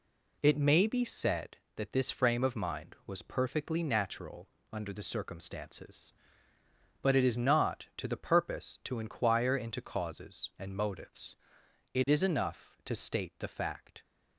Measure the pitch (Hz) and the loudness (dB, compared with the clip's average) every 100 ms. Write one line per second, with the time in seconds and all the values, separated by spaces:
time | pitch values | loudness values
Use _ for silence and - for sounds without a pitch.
0 | _ _ _ _ 147 151 143 156 220 247 | _ _ _ _ 2 4 4 6 4 2
1 | 247 - 113 87 82 - _ - 104 131 | 0 0 0 0 -6 -16 _ -8 -2 2
2 | 131 - 123 120 127 117 90 78 78 - | 2 4 2 4 0 0 -2 -4 -8 -14
3 | - 98 - - 127 156 - 165 165 110 | -6 -6 -4 -2 0 -2 -2 -2 2 0
4 | 98 - 85 80 - _ _ 110 101 98 | 0 -6 -10 -10 -16 _ _ -6 -4 -4
5 | - 113 92 85 - 80 78 - - - | -2 -2 -4 -6 -6 -6 -8 -10 -10 -14
6 | - _ _ _ _ _ _ _ _ _ | -14 _ _ _ _ _ _ _ _ _
7 | 135 131 127 113 123 151 107 - - - | 2 4 4 2 2 4 2 -2 -12 -8
8 | 113 - - 170 - 78 - - - 120 | -6 -6 4 2 4 -4 -4 -6 -6 -4
9 | 110 - 120 113 123 135 113 - - 98 | -6 0 2 4 2 0 -2 -6 -4 -2
10 | 85 82 85 - - - 98 98 107 92 | -2 -6 -10 -6 -6 -6 -6 -2 -2 -2
11 | 90 - - - _ - _ _ _ 127 | -10 -8 -8 -10 _ -20 _ _ _ -2
12 | 131 151 190 139 92 - - _ - 113 | 2 4 2 2 -2 -4 -20 _ -2 0
13 | - 110 92 _ 101 - 87 76 - - | 0 0 -4 _ -8 -2 -4 -4 -14 -20
14 | _ _ _ | _ _ _